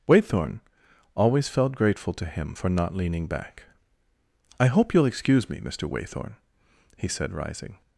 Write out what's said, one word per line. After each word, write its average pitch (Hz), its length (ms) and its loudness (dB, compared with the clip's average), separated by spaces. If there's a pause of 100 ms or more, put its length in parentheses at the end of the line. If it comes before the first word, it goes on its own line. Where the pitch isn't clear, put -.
Waythorn 95 540 4 (540)
always 127 320 2
felt 135 280 0
grateful 104 400 0
to - 100 -8
him 78 300 -6
for - 160 -4
not 87 260 0
leaning 85 320 -2
back. - 380 -8 (920)
I 127 80 6
hope 185 260 2
you'll 147 180 4
excuse - 380 2
me, - 100 -8
Mister 69 300 -8
Waythorn,' - 480 -8 (600)
he - 120 -4
said, - 240 -6
rising. 78 460 -10 (180)